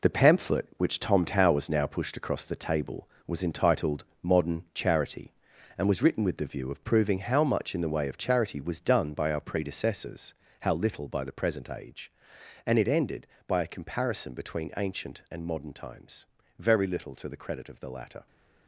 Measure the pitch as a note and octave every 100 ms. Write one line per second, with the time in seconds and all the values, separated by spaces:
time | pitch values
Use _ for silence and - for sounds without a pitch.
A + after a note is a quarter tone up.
0 | E2+ - C3+ F3 - D2 - _ F2+ -
1 | - G2+ E2+ G2 F#2 D2 - D#2 C#2+ -
2 | D#2+ - - D2 - E2+ - D#2 C#2+ -
3 | - _ - E2 F2 - F2+ D#2 D#2 D2
4 | - _ F2 F2+ E2 E2 - - F#2 D#2+
5 | C#2+ - - _ _ - - - G2 F#2+
6 | B2+ - G2+ E2 C#2+ C#2 C2 C#2+ - A2+
7 | G#2 F#2+ G#2 C3 D3+ G#2 - F2 E2 D#2
8 | C#2+ - - B2+ A2+ C#2+ D2+ E2 - B2
9 | D2+ D2+ D#2 D2+ - E2 C#2 - A2+ G#2+
10 | A#1+ G1+ - _ _ _ G2 E2 A2 -
11 | C#2+ C#2+ C2+ - F2+ D2 B1+ A1+ - -
12 | - _ - - - - - A#2 G2+ D#3
13 | A2 B1 - _ - F2+ E2 - E2 -
14 | B2+ G#2+ - B1 - E2+ D#2+ - G2 -
15 | - - _ E2+ E2+ D#2+ D2 - B1+ A1+
16 | - - - _ _ - G2+ A2 F#2+ F2
17 | - C2 D2 C#2 - C2+ - - C#2 B1+
18 | A1 - - _ _ _